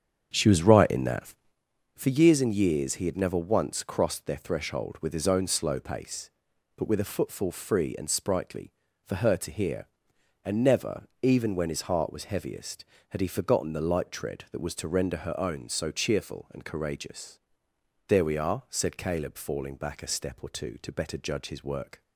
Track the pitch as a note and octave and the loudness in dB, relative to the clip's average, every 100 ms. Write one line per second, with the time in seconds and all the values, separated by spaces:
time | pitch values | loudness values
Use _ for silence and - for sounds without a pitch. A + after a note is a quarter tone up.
0 | _ _ _ - A2 F2+ F2 G#2+ F2+ B1+ | _ _ _ 4 6 6 10 10 8 2
1 | B1 A#1+ - - _ _ _ _ _ - | 0 -4 -8 -20 _ _ _ _ _ -4
2 | C#3 C3 E3 D3 B2 G2+ F#2+ D2+ C2+ - | -2 6 8 8 2 4 4 4 0 -2
3 | F2+ E2 F#2 F2 E2+ G#2+ D2+ - - - | -4 0 0 0 2 0 0 -6 -6 0
4 | E2+ - - C#2 - D#2+ - C2 G1+ - | 0 -2 -6 -8 -4 -4 -4 -6 -8 -8
5 | D#2 D#2+ F2 F#2 F#2 - D#2+ C2+ - A#1+ | -6 -2 2 2 0 -2 -2 -4 -6 -10
6 | G1+ - - _ _ _ _ _ F2+ G#2 | -10 -14 -14 _ _ _ _ _ 2 2
7 | G#2 - - - F#2 - - G2+ C#2 - | 2 0 -2 0 -4 -4 0 2 2 -4
8 | D2 - - F#2 - G1+ G1+ _ _ _ | -4 -4 0 -2 -2 -12 -14 _ _ _
9 | - F#2+ A#2 F2+ - D#2 F#2 A1+ - _ | -8 2 2 2 -2 -4 -2 -4 -10 _
10 | _ _ _ _ F#2+ G#2 C3 A#2+ - - | _ _ _ _ -4 2 4 4 0 -10
11 | - _ C3 B2+ A2+ F2+ E2+ D#2 - F2 | -14 _ 2 4 2 0 -2 -2 0 0
12 | C#2+ - - G2 C2 G1+ - - - _ | 0 -6 -6 -6 -4 -10 -12 -14 -18 _
13 | _ F#2 F#2 - E2+ - D#2 D#2 D#2+ F2 | _ -4 -2 -2 2 2 2 -4 0 0
14 | - - - - - - F2 - E2 F2+ | -2 -8 -10 -10 -12 -8 -8 -6 -2 0
15 | F#2 D#2+ F2 - F#2 D2 A1+ - D#2+ - | 0 -2 -6 -4 -4 -6 -8 -6 -4 -4
16 | - G2+ - G1+ - - - D2+ D2+ C#2+ | 0 0 0 -14 -14 -16 -10 -6 -6 -6
17 | - - - - _ _ _ _ _ _ | -10 -16 -18 -20 _ _ _ _ _ _
18 | - G2 D#2 D2+ D#2 A#2 _ - F2 - | 2 4 4 0 -2 -4 _ -4 -4 -4
19 | F#2 E2 C#2 - - C#2+ C2+ C#2 D2 - | -4 -4 -4 -10 -6 -6 -6 -8 -8 -8
20 | - - C#2+ - - - B1 A#1+ - C#2 | -8 -6 -6 -10 -12 -8 -10 -10 -10 -8
21 | D#2+ C#2+ - C#2+ - D2 C#2 C#2 - - | -6 -6 -6 -8 -8 -12 -8 -8 -8 -18
22 | _ | _